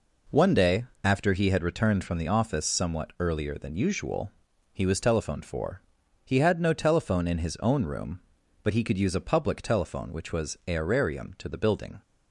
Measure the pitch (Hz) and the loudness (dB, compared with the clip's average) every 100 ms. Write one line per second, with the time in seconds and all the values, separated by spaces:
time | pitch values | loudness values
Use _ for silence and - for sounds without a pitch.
0 | _ _ - 123 190 123 90 95 123 _ | _ _ 0 4 4 6 6 4 -2 _
1 | 98 101 104 92 98 92 85 - 110 101 | 2 2 2 4 4 4 0 2 2 2
2 | - 85 80 107 110 78 - - 90 80 | 0 -2 0 0 0 -2 -2 -2 -2 -2
3 | - - 87 78 73 71 71 78 165 202 | -6 -2 -2 0 -4 -6 -6 -2 -2 -2
4 | 65 50 - _ _ _ _ - 92 98 | -4 -4 -6 _ _ _ _ -2 0 2
5 | 120 113 - 71 - 62 50 92 _ _ | 2 2 0 -8 -8 -6 -6 -8 _ _
6 | _ _ _ 131 160 165 170 160 156 160 | _ _ _ 2 2 2 0 0 2 0
7 | - 90 85 85 82 - 113 143 82 60 | 0 -2 0 -2 -4 -2 0 0 -2 -6
8 | 57 - _ _ _ _ 107 107 113 95 | -8 -10 _ _ _ _ -2 0 0 0
9 | 98 87 - 160 104 - - 110 80 69 | 0 0 0 0 0 -4 -2 -2 -2 -6
10 | 53 82 - 82 73 - - 82 80 127 | -8 -10 -6 -6 -6 -8 -4 -2 0 0
11 | 104 69 50 - - 76 107 98 - - | 0 -4 -10 -12 -10 0 0 0 -4 -14
12 | _ _ _ | _ _ _